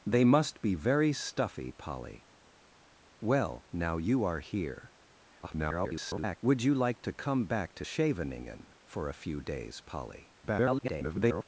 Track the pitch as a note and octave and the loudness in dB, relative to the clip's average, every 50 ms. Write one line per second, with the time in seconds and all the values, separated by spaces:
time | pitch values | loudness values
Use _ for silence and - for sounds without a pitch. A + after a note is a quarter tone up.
0 | _ G#2 G#2 B2 B2 B2 C3+ D3+ D3+ - - - - G#2+ F#2+ D#2 D2 A#2 C3+ D3 | _ 4 4 6 8 8 8 8 6 2 -4 -2 0 0 0 2 2 2 4 4
1 | D#3 D3+ C#3 - - - - - A#2+ G2+ - - C2 B1+ - - - E2 C#2 B1+ | 4 2 2 0 -6 -6 -2 -2 -2 -2 -2 -8 -8 -8 -10 -10 -8 -8 -6 -6
2 | A#1+ A1+ G#1+ - - - - - - - - - - - - - - - - - | -8 -10 -12 -14 -18 -20 -20 -20 -20 -20 -20 -20 -20 -20 -20 -20 -20 -20 -20 -20
3 | - - - - - G#2 C3+ C#3 A2 E2 A#1+ A#1 - - - E2+ E2+ E2 E2 E2 | -20 -20 -14 -4 0 2 2 2 2 0 -4 -8 -10 -6 -2 0 0 2 2 2
4 | E2 G2 C3 C3 G#2+ F2+ E2+ D#2 - - - G#2 F2 C#2 B1 - - - - - | 2 2 2 4 2 2 0 -2 -4 -4 -2 -2 -2 -2 -4 -8 -14 -20 -20 -20
5 | - - - - - - - - - - D#2+ D#2+ D#2 D#2 E2 E2+ F#2+ - E2 D2+ | -20 -20 -20 -20 -20 -20 -20 -14 -12 -6 -4 -2 0 0 0 0 -2 -2 -4 -6
6 | - - F2 F2 D#2+ - F2 - - A#2+ C#3 B2 A2+ C#3 D3 C3 B2 B2 A#2+ - | -6 -6 -4 -4 -2 -4 -4 0 2 2 2 4 4 2 4 4 2 0 0 -2
7 | - G#2 E2+ - - C#3+ C3+ C3 A2 D#2+ A#2 G#2+ F2+ - - - D2 - - - | -6 -8 -6 -4 -4 -2 0 0 0 0 0 -2 -2 -4 -6 -10 -10 -6 -2 0
8 | D#3 D#3 C3 F2 D#2+ C#2 B1+ A#1+ B1 A#1 G#1+ - - - - - - - - G2+ | 0 2 2 0 -2 -4 -4 -8 -10 -12 -12 -14 -16 -20 -20 -20 -20 -10 -6 -4
9 | D#2 C#2+ C#2 - - E2+ D2+ C#2+ C2 - D2+ C2 A1 A1 A#1 - - - - D2 | -4 -4 -6 -6 -6 -6 -6 -4 -4 -6 -6 -6 -8 -10 -12 -14 -14 -10 -8 -8
10 | B1 G#1+ G1+ - - - - - - - G#2+ F#2+ A#2+ C3 C3 C#3 - - E2 D2 | -8 -10 -12 -16 -20 -20 -20 -12 -4 -2 2 2 4 2 2 0 -2 -4 -4 -2
11 | - D2+ D#2 F#2 G#2 A#2+ D#2 F#2 - | -4 -4 -2 2 2 2 2 0 -4